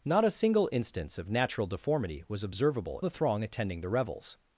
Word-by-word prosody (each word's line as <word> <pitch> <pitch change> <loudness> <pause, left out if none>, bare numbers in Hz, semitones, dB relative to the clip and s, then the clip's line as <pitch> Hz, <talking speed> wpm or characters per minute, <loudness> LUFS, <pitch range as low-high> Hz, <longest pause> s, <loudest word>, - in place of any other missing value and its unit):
Not 205 +9 +5
a 220 - +5
single 220 -2 +5
instance 95 - -2
of 85 +3 -9
natural 120 -2 +1
deformity 95 - -2
was 105 0 -5
observable 115 - -1
the 185 -1 -1
throng 140 -10 0
attending 105 -6 -4
the 90 - -7
revels. 130 +5 -2
115 Hz, 185 wpm, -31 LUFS, 95-150 Hz, -, Not